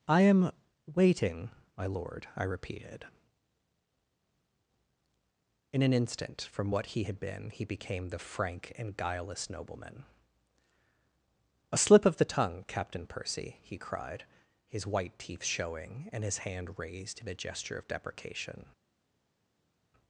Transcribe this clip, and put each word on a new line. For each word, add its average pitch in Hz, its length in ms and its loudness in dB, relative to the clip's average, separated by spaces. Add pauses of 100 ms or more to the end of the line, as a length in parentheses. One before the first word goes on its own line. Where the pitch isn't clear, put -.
"I 165 140 8
am 196 300 10 (360)
waiting, 113 640 4 (260)
my 95 80 -2
lord," 92 500 -4
I 98 80 -2
repeated. - 600 -6 (2750)
In 135 100 2
an 131 120 6
instant, - 560 -2
from 101 220 -2
what 101 160 0
he 110 180 -2
had 98 160 -6
been 101 300 -8
he - 140 -8
became 95 460 -6
the 85 100 -6
frank 87 560 -6
and 107 200 -8
guileless 87 540 -6
nobleman. - 540 -12 (1700)
"A - 60 0
slip 208 280 10
of 175 140 6
the - 80 6
tongue, 90 420 -2
Captain - 380 -6
Percy!" - 560 -8
he - 160 -12
cried, - 480 -8 (400)
his 104 200 -6
white 98 320 -2
teeth - 240 -10
showing 87 680 -6
and 110 120 -4
his 101 140 -2
hand 92 400 -8
raised 90 440 -10
in 113 60 -10
a 92 60 -6
gesture - 440 -8
of - 100 -12
deprecation. - 760 -8 (1400)